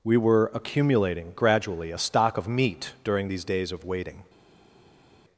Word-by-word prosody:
We 115 +1 +4
were 110 -1 +4
accumulating 100 - 0
gradually 105 -8 +1
a 85 - -9
stock 110 0 +2
of - - -7
meat 120 -5 -1
during 100 -2 -1
these 95 -2 -6
days 95 -1 -2
of 90 -3 -10
waiting. 90 0 -7
100 Hz, 145 wpm, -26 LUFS, 90-115 Hz, -, We